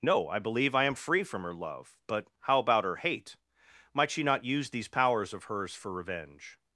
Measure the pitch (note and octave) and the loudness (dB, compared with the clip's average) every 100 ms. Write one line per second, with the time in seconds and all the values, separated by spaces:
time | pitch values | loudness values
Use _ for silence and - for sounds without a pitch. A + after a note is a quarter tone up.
0 | C3 E3+ D#2 G2+ G#2+ A2+ C3+ C3 C#3 C3 | 4 2 0 -4 -2 0 2 4 2 0
1 | - F3+ G3 G2+ F2 F2 E2 C2 - _ | 0 0 0 -6 -6 -6 -6 -8 -14 _
2 | - G#2+ - _ - C3+ A#2 A2+ G2 E2+ | -4 -4 -4 _ 2 2 6 4 4 -2
3 | E3+ D3 - - _ _ _ - _ C#3+ | -2 -4 -8 -20 _ _ _ -20 _ 0
4 | D3+ - C#3+ C3+ B2 C#3+ C3 A#2+ A2+ C3 | 2 2 2 2 0 -2 -2 -6 -4 2
5 | B2+ A2+ F#2+ F#2+ - G#2 F#2 - G#2 F2+ | 4 4 0 -8 -6 -6 -6 -8 -8 -6
6 | F2+ F2 D2 D2 - - _ | -6 -8 -8 -16 -20 -20 _